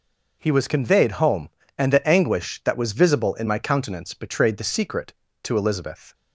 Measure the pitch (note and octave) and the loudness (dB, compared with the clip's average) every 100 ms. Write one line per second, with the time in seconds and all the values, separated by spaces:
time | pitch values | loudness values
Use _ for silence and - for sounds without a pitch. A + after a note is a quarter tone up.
0 | _ _ _ _ D#3 C#3 - D3 A2+ G3 | _ _ _ _ 0 0 0 -2 2 4
1 | B2 - D#3 F#2+ D2 _ _ - C3+ C#3 | 2 2 0 0 -6 _ _ -4 2 2
2 | D#3 F#3 C#3+ F#2+ - - - A#2 A2+ G#2 | 4 2 2 0 -2 -4 -4 -2 -4 2
3 | F3 C#3+ G#2 F#2+ A2 G#2+ - C#3 A2+ F2+ | 2 4 0 -2 -4 -4 0 -2 -2 -10
4 | - - - - A#2+ G#2 A2 - G#3 - | -10 -14 -12 0 0 0 -6 -4 -4 -4
5 | - _ _ _ - A2+ G#2 G2 D#2 D#2 | -8 _ _ _ -4 0 0 -2 -8 -14
6 | - _ _ | -20 _ _